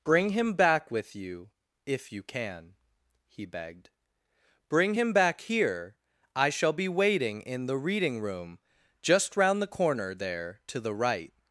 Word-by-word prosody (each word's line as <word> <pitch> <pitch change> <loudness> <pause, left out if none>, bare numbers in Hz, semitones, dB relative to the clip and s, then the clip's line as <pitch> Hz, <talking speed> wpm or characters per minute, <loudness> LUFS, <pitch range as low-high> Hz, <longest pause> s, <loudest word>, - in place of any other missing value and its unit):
"Bring 170 +6 +4
him 230 0 0
back 160 -4 +5
with 110 -3 -5
you 90 -1 -12 0.3
if 135 -2 -5
you 100 -2 -10
can," 95 -8 -8 0.5
he 105 +8 -13
begged. 85 -1 -13 0.8
"Bring 180 +7 +3
him 235 +1 +1
back 185 -5 +4
here. 105 - -1 0.4
I 135 +2 +4
shall 155 +2 +2
be 185 +4 -2
waiting 185 - +1
in 125 0 -7
the 135 +1 -1
reading 160 - -1
room, 90 -5 -8 0.4
just 195 - +4
round 195 +1 +4
the 205 -1 -4
corner 125 - 0
there 90 0 -7
to 135 - -6
the 110 -2 -5
right." 120 +3 -2
130 Hz, 155 wpm, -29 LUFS, -, 0.8 s, back